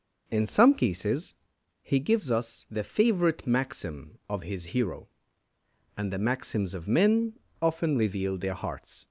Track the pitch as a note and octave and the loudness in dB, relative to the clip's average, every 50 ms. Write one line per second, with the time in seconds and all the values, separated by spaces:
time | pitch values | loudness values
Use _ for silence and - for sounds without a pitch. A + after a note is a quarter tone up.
0 | _ _ _ _ _ _ A#2 G#2+ A2 - - - A3+ C4+ C#4 - C3 G2+ F2+ - | _ _ _ _ _ _ 0 0 0 2 6 6 6 6 6 4 2 0 0 0
1 | - G#2 A#2+ D#3 F3+ - - _ _ _ _ _ _ _ _ _ _ - C#3+ C3+ | -2 -2 -2 -2 -4 -10 -16 _ _ _ _ _ _ _ _ _ _ 0 0 0
2 | C#3+ G#3+ A3 A3 F3 C3+ A#2 A2+ A#2+ - - - - _ G#2+ G#2+ G2+ - - - | 2 2 0 0 2 0 0 0 0 -2 -6 -6 -8 _ -6 -6 -6 -2 2 2
3 | A3+ A#3+ G#3 F3 F3 E3+ D#3+ - - B2+ A#2+ B2+ C3+ - - - - F2 D2+ C#2+ | 4 4 4 4 2 2 2 0 0 0 2 2 0 -2 -4 -4 -4 -4 -6 -8
4 | C2+ D2+ F#2 - _ - G#2 F#2+ D#2+ G#2 G2+ F2+ F2 E2+ - B2+ A#2 F2+ C#2+ B1+ | -12 -14 -18 -20 _ -6 -6 -6 -4 -6 -6 -6 -6 -2 0 0 0 0 -2 -8
5 | G#2 _ _ _ _ _ _ _ _ _ _ _ _ _ _ _ _ _ _ - | -12 _ _ _ _ _ _ _ _ _ _ _ _ _ _ _ _ _ _ -4
6 | G#2 G2 F#2+ F#2+ G#2 A#2 B2+ C3 - - - G#2+ G2 F#2 F2+ F2 E2 G2 A#2 D#3 | -4 -4 -2 -2 0 -2 -2 -2 -4 -4 -2 -2 -2 -2 -4 -6 -2 0 2 4
7 | G3 G#3+ A3 A3+ A3+ A3+ A3 - _ _ _ _ E3 E3 D#3+ - E3+ D#3+ D3 A#2+ | 4 4 2 2 0 -4 -8 -14 _ _ _ _ -2 -2 0 0 -2 0 2 2
8 | A2 G#2 F#2+ G2 F#2+ F#2+ F#2+ F#2 F#2 F#2+ F#2 - - F#2 C#2 - - - - - | 0 0 0 -2 -2 -2 -2 -2 -2 -4 -4 -4 -4 -6 -6 -8 -10 -10 -10 -10
9 | - _ | -10 _